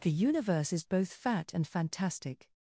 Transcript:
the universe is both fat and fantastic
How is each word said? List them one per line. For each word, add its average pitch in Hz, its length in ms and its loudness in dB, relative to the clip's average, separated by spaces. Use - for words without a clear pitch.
the 180 80 2
universe 190 640 2
is 165 100 -2
both 185 300 0
fat 226 400 -2
and 160 140 0
fantastic 165 840 -4